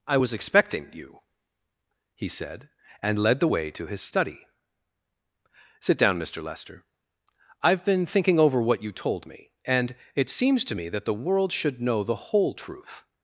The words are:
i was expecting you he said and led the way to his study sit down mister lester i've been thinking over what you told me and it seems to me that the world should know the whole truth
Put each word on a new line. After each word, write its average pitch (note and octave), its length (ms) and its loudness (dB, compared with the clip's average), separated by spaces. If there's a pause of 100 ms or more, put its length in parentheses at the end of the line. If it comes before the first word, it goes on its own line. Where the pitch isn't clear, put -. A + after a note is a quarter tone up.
i C#3+ 100 2
was B2+ 160 4
expecting G#2+ 600 0
you C#2+ 260 -16 (960)
he G2 120 -8
said E2 420 -10 (320)
and G#2 180 0
led A#2 200 4
the E3+ 80 2
way E2 260 0
to E2 160 -10
his G2 140 -8
study - 440 -4 (1300)
sit - 180 2
down G2 220 4
mister D#2+ 240 -6
lester D#2 420 -12 (800)
i've F3 200 2
been F#3 220 2
thinking F3+ 340 2
over C3 220 6
what A2+ 220 2
you G#2+ 80 -6
told G2 340 -4
me - 260 -20 (140)
and B2 300 0 (180)
it C3+ 160 0
seems C4 360 2
to - 100 -4
me F2 160 -4
that G2+ 160 -6
the A2 80 0
world F3+ 400 -2
should B2+ 280 -4
know A#2+ 220 0
the A2 300 -4
whole F#3+ 220 2
truth - 500 -14 (180)